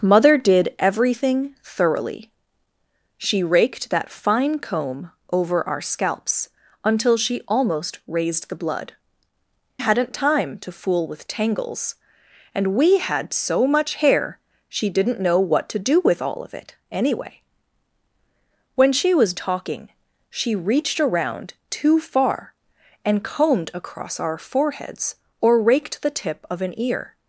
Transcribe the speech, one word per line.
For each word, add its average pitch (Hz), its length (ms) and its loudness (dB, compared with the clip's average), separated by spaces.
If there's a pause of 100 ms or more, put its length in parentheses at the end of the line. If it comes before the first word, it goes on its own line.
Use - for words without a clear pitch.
Mother 220 340 8
did 190 440 4
everything 254 720 0 (100)
thoroughly. - 680 -2 (880)
She 190 240 -2
raked 175 480 2
that - 180 -2
fine 269 480 0
comb 156 540 -6 (200)
over 175 360 0
our 139 140 -4
scalps - 680 -4 (340)
until 226 340 2
she 240 300 -4
almost 196 600 -2
raised 165 420 -4
the 180 60 -6
blood. 160 380 -6 (840)
Hadn't 247 360 0
time 254 460 -2
to - 120 -10
fool 175 340 -2
with 151 220 -12
tangles, - 680 -4 (600)
and 190 200 0
we 339 240 4
had 151 340 -4
so 190 340 0
much 294 280 0
hair 190 440 0 (300)
she - 200 -4
didn't 190 300 0
know 180 200 2
what 160 300 0
to 220 100 -4
do 254 200 2
with 185 220 2
all 131 220 -6
of - 100 -14
it, - 220 -16 (140)
anyway. 226 520 -4 (1300)
When 262 180 6
she 359 200 2
was 226 200 4
talking 185 560 -6 (420)
she - 240 -4
reached 208 440 -2
around 170 560 -2 (160)
too 311 300 2
far - 540 -2 (500)
and 208 180 0
combed 254 500 0
across - 460 -10
our 160 180 -4
foreheads - 800 -4 (260)
or 233 220 4
raked 254 400 2
the 294 80 0
tip - 380 -6
of 180 120 -4
an 185 160 -4
ear. 226 380 -4 (140)